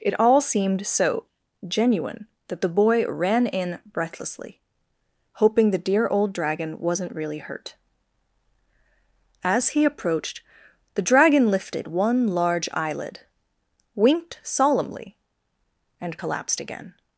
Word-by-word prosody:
It 440 - -2
all 250 +5 +7
seemed 200 -7 -1
so 485 - +1 0.4
genuine 215 +2 -1 0.2
that 180 - -9
the 190 - 0
Boy 220 +6 +3
ran 215 +8 +1
in 180 -5 -4
breathlessly, 205 - -8 0.7
hoping 220 0 +4
the 190 - 0
dear 190 +5 0
old 200 0 0
dragon 160 -2 -4
wasn't 175 +1 -3
really 155 -1 -6
hurt. 150 - -12 1.7
As 195 +7 +2
he 300 0 +2
approached, 175 - -2 0.5
the 200 - -1
dragon 270 - +6
lifted 190 -1 -4
one 225 +7 +1
large 175 -3 0
eyelid, 155 -1 -5 0.7
winked 295 +11 +2
solemnly, 275 +1 -1 0.8
and - - -8
collapsed - - -3
again. - - -12
205 Hz, 115 wpm, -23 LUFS, 175-240 Hz, 1.7 s, all